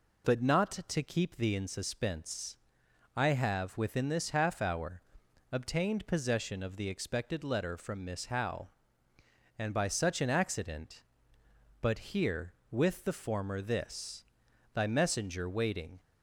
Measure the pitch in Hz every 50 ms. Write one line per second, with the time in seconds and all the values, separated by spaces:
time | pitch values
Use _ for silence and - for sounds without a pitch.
0 | _ _ _ _ - 127 123 117 120 131 143 175 202 - - - - - - 156
1 | 139 - - 170 180 170 - - 117 110 101 98 98 95 - 101 95 - - _
2 | 123 101 85 78 - - - - - - - _ _ _ _ _ _ _ _ _
3 | _ _ _ 120 131 151 143 123 127 107 98 95 92 95 - - 110 104 - 131
4 | 127 143 156 165 - - - 151 156 175 175 - 107 92 87 82 80 82 92 90
5 | _ _ - - _ _ _ _ _ _ - 127 123 - - 165 180 202 220 208
6 | - - 185 160 127 123 117 110 - - 104 95 95 92 95 104 104 98 92 -
7 | - - - 120 120 _ 170 156 143 143 127 107 90 87 87 82 - - 104 98
8 | 92 90 87 - - - 123 123 117 92 87 85 90 - _ _ _ _ _ _
9 | _ _ _ - _ _ _ _ _ _ _ - 110 107 101 107 101 98 - -
10 | - 170 170 - 143 123 131 170 190 - - - 90 85 78 76 80 - - -
11 | _ _ _ _ _ _ - _ _ _ - - _ - - _ - 117 110 -
12 | - - - 202 175 113 85 80 82 87 - _ _ _ - 113 156 185 180 -
13 | - - - - - 120 110 101 95 98 98 98 98 107 120 95 - - - -
14 | - - - - - _ _ _ _ _ _ _ _ _ _ 117 107 104 113 139
15 | 175 165 - 123 104 95 87 92 90 90 92 110 117 113 98 92 80 85 92 92
16 | _ _ _ _